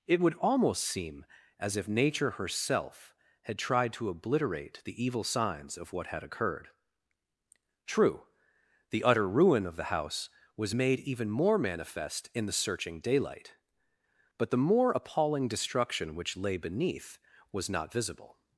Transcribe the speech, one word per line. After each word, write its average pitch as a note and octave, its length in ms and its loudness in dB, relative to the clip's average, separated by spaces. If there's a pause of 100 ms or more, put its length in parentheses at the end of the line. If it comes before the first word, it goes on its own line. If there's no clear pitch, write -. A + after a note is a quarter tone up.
It F3 120 4
would E3+ 160 4
almost G#3 480 4
seem D#2 420 -6 (340)
as G2+ 180 -2
if G2 100 -2
Nature C3 440 2
herself - 800 -4 (300)
had G#2+ 160 -6
tried B2 340 2
to A2+ 160 -4
obliterate F#2 760 -4
the G#2 200 -6
evil A#2+ 200 -2
signs E2+ 540 -2
of E2+ 160 -10
what F2+ 140 -4
had E2 160 -6
occurred. - 460 -4 (1160)
True, B2+ 400 2 (640)
the A2 140 -2
utter A2+ 240 6
ruin A#2+ 380 6
of E2+ 100 -6
the E2 100 -4
house D#2 440 -4 (280)
was G#2+ 180 -2
made B2+ 280 2
even A#2 300 -4
more F#3 280 2
manifest E2 760 -4
in A2 120 -2
the F#2+ 60 -4
searching E2+ 480 -4
daylight; A#2+ 540 -2 (840)
but - 140 -2
the B2+ 60 4
more A3 360 4
appalling D3 560 0
destruction G2+ 680 -2
which F2 220 -6
lay F#2+ 200 -2
beneath F2+ 640 -4 (320)
was - 180 -4
not E2 220 -2
visible. - 460 -6 (200)